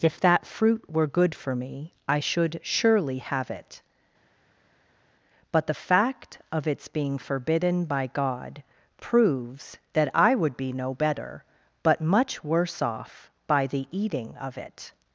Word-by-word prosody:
If 160 -1 +2
that 175 -2 +5
fruit 225 0 +2
were 160 -1 +2
good 175 +2 +2
for 130 -2 -5
me, 135 +6 -8
I 150 - +3
should 165 +2 0
surely 200 - +3
have 130 +1 -4
it; - - -12 1.7
but 160 -1 +2
the 155 - +1
fact 220 - +1 0.2
of 155 -1 -2
its 140 -1 -3
being 140 -3 -2
forbidden 165 +7 0
by 135 -3 -1
God 135 +1 -4 0.4
proves 140 - +1 0.2
that 155 -3 +3
I 225 +5 +6
would 155 - -1
be 130 -1 -4
no 130 0 -4
better, 150 +2 -3 0.4
but - - +4
much 205 - +2
worse 170 +3 0
off 115 -2 -6 0.2
by 140 -2 +3
the 135 0 -4
eating 190 - -4
of 135 -1 -8
it. - - -13
155 Hz, 145 wpm, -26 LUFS, 135-175 Hz, 1.7 s, I